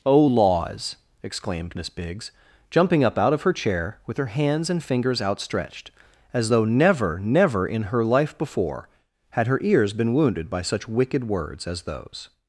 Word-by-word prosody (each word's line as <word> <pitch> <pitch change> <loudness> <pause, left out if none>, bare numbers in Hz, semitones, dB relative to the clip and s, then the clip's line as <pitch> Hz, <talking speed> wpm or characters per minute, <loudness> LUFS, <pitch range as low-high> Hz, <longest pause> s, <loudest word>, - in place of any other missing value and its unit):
"Oh 140 +2 +7
laws!" 105 - +2 0.3
exclaimed 85 +1 -7
Miss 85 -2 -8
Biggs, 90 +6 -10 0.4
jumping 170 -3 +4
up - - +1
out - - +4
of 150 - -1
her 185 - +3
chair 100 - -3
with 115 - -8
her 140 -2 -2
hands 150 - -1
and 170 -4 -1
fingers 125 -2 0
outstretched, 100 -1 -5 0.4
as 120 -1 -1
though 115 -2 +4
never, 115 - +3
never 115 - +3
in 110 +3 -3
her 115 +3 0
life 130 +6 +2
before, 160 -4 -4 0.4
had 115 -1 0
her 135 +1 +1
ears 190 - +3
been 115 +1 0
wounded 120 - +1
by 90 -1 -4
such 110 +4 -4
wicked 130 +1 -1
words 90 -7 -5
as 85 0 -7
those. - - -11
115 Hz, 175 wpm, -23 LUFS, 100-145 Hz, 0.4 s, Oh